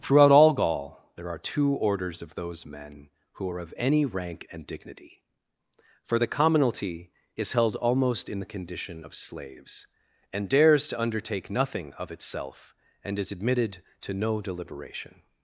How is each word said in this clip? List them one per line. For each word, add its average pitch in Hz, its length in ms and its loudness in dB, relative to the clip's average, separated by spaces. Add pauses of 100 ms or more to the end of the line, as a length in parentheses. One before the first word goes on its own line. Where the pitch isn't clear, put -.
Throughout 143 300 8
all 151 240 10
Gaul 80 640 -2
there 87 100 -8
are 85 100 -6
two 143 360 0
orders 95 480 -2
of 80 120 -12
those 87 320 -8
men 73 440 -14 (240)
who 95 160 -4
are 90 100 -4
of 85 180 -10
any 143 300 2
rank 90 460 -6
and 80 120 -10
dignity: - 600 -14 (800)
for 117 160 0
the 117 80 0
commonalty 123 840 2 (240)
is 110 200 -4
held 117 200 4
almost 127 540 0
in 107 100 -6
the 95 140 -8
condition 85 500 -10
of 80 160 -14
slaves, 69 720 -10 (460)
and 101 160 -4
dares 151 400 6
to - 100 -4
undertake 110 500 -2
nothing 98 440 -2
of - 180 -10
itself - 640 -8 (300)
and 98 120 -4
is 101 140 -4
admitted 107 520 -2 (180)
to - 120 -6
no 107 280 0
deliberation. 85 800 -10 (240)